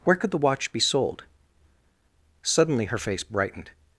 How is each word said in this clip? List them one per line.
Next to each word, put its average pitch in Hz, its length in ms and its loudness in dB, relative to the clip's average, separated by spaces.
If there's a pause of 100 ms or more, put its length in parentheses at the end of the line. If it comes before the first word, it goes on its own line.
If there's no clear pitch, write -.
Where 180 120 4
could 190 160 -4
the 170 60 -2
watch 139 340 0
be - 80 -6
sold? - 440 0 (1160)
Suddenly 156 440 2
her 113 120 -4
face 98 280 -4
brightened. 98 480 -4 (260)